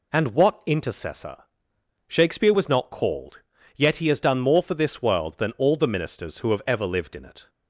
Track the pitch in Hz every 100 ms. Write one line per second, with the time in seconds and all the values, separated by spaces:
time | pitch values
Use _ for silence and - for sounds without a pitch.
0 | _ - 143 110 202 - - 156 131 -
1 | 87 - - - _ _ _ _ _ _
2 | _ - 170 - 214 196 156 131 - -
3 | 107 73 65 - _ _ _ - 147 -
4 | 160 139 147 131 127 165 - 143 151 -
5 | 117 90 78 - 107 - 135 151 143 95
6 | 82 - 82 - 117 104 - 117 98 90
7 | 85 76 65 - - _